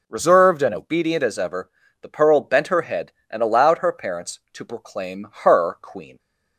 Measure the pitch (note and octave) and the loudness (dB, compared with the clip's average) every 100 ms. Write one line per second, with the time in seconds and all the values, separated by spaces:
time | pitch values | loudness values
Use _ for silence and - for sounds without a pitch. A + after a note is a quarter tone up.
0 | _ G#2+ C#3 F#3 F#3 D#3 C3 G2 _ E3 | _ -4 4 6 4 2 -2 -4 _ -4
1 | D#3+ E3 B2 G2 F2+ F2+ - _ _ _ | -4 -2 -4 -4 -6 -8 -12 _ _ _
2 | - - D3+ D3 A2+ C3 - F3 - F#2 | -20 0 4 4 2 -2 0 -4 -4 -8
3 | E2 _ _ A2 A2+ A#2 D3 E3+ F3 - | -8 _ _ -4 0 4 2 2 -2 -4
4 | G#2 F2 F2 - _ - A2 A#2 - G2+ | -10 -10 -12 -18 _ -20 -16 -16 -12 -12
5 | F#2 F#2+ G#2+ - F#3+ B2 E2+ - - G2 | -10 -12 -16 0 4 4 2 -6 -18 -18
6 | D2 B1+ _ _ _ | -18 _ _ _ _